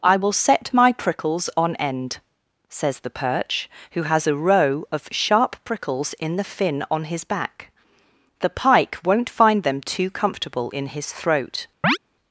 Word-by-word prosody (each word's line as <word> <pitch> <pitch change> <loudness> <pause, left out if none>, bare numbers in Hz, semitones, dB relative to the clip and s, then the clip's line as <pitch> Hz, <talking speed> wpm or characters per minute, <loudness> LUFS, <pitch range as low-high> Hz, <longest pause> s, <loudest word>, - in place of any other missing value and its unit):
"I 185 +2 +7
will 200 +1 +1
set 275 +6 +3
my 250 0 +7
prickles 170 -5 -2
on 165 +1 +1
end," 130 -3 -4 0.5
says - - -3
the - - -8
perch, - - -2 0.2
who 170 - -3
has 155 0 +1
a 155 - +3
row 155 -2 +3
of 155 -2 -6
sharp 215 +4 +2
prickles 145 - -4
in 160 +2 -5
the 200 0 -4
fin 155 -7 -2
on 155 0 -1
his 165 +1 -6
back. - - -6 0.7
"The - - 0
pike 260 -2 +4
won't 210 +7 +2
find 220 -2 +5
them 140 -3 -1
too 185 +5 -2
comfortable 185 - -3
in 140 0 -6
his 145 0 -7
throat." 150 -7 -1
165 Hz, 160 wpm, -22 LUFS, 145-200 Hz, 0.7 s, I